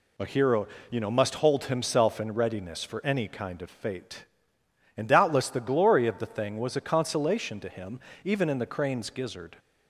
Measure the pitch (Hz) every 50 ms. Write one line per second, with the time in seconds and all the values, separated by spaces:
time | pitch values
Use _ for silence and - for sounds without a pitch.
0 | _ _ _ - 98 98 - 135 139 131 120 107 101 104 - - - - 120 120
1 | 107 101 117 131 131 - - - - 156 143 135 - - 135 123 117 - - 131
2 | 113 107 - - 107 110 107 113 117 117 110 104 92 87 80 - - - - 117
3 | - 143 139 135 110 95 - - 104 92 90 85 90 - - _ - 113 95 87
4 | - _ - - - _ _ _ _ _ _ _ _ _ _ _ _ _ _ -
5 | 110 110 135 165 196 170 151 131 127 - - 131 113 113 131 160 190 220 214 139
6 | 120 113 107 - 117 - - - 107 104 104 110 120 127 - 139 - - 165 160
7 | 156 - - 156 143 151 202 233 - - - 101 98 92 - 95 92 95 120 127
8 | - - - - _ 180 208 202 180 151 139 127 117 - - - 147 135 131 120
9 | 104 - - - 131 117 - 92 85 82 - - _ _ _ _ _